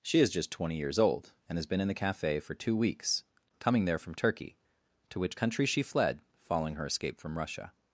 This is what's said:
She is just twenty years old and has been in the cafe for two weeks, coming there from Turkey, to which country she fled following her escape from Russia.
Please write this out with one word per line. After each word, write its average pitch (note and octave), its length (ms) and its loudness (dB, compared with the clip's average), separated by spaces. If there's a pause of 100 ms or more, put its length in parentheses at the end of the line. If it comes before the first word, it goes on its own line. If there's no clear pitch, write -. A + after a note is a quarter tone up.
She - 180 2
is B2+ 100 8
just F2 220 -2
twenty E2 260 -4
years D2 200 -2
old G2+ 340 4 (160)
and E2 100 -4
has E2 80 -2
been F#2+ 160 0
in G2 60 0
the G2 60 -2
cafe F2 460 -2
for D2+ 160 -8
two A2+ 200 -2
weeks, - 480 -2 (360)
coming A#2 260 4
there E2+ 140 2
from - 160 -10
Turkey, - 420 -2 (520)
to - 100 -8
which F2+ 180 -2
country A#2 300 0
she C#3 160 0
fled F2 380 0 (180)
following D#2 380 -2
her D2 100 -4
escape - 340 -4
from D#2 180 -6
Russia. - 340 -6 (220)